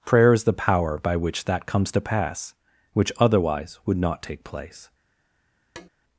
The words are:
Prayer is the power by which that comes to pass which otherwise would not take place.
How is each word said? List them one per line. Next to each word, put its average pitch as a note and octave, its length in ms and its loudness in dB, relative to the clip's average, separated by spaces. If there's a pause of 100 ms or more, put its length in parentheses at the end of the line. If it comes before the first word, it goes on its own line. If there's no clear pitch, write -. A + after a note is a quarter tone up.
Prayer A#2+ 280 6
is A2+ 100 2
the A2 100 2
power E2+ 460 -2
by F2 160 -2
which E2+ 300 -4
that F#2 200 -4
comes G2 260 -2
to G2+ 100 0
pass - 520 -6 (400)
which G#2 260 0
otherwise F2 680 0
would G2 120 0
not F2 240 -2
take - 220 -14
place. - 460 -16 (1300)